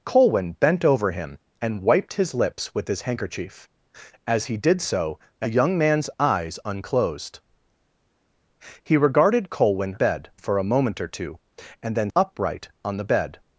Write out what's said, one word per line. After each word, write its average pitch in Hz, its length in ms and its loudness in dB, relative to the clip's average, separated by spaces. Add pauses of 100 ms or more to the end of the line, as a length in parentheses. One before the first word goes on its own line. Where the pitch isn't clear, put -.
Colwyn 113 500 4
bent 170 300 2
over 117 280 2
him 80 260 -8 (240)
and 110 220 -4
wiped 135 300 2
his 190 200 -2
lips 113 400 -2
with 104 140 -4
his 101 140 -4
handkerchief. - 680 -8 (560)
As 117 200 -2
he 113 120 -4
did 180 240 2
so 82 380 -4 (200)
the 113 140 -4
young 147 240 4
man's 151 320 2 (100)
eyes 90 460 0
unclosed. 98 720 -2 (1400)
He 156 120 2
regarded 151 540 4
Colwyn 98 480 0
bed 90 400 -2
for 101 240 -2
a 95 100 -2
moment 123 300 0
or 87 80 -6
two, 80 320 -10 (420)
and 113 140 -6
then 107 200 -2
upright 101 540 -2 (160)
on 101 140 -6
the 101 60 -6
bed. 95 360 -2 (180)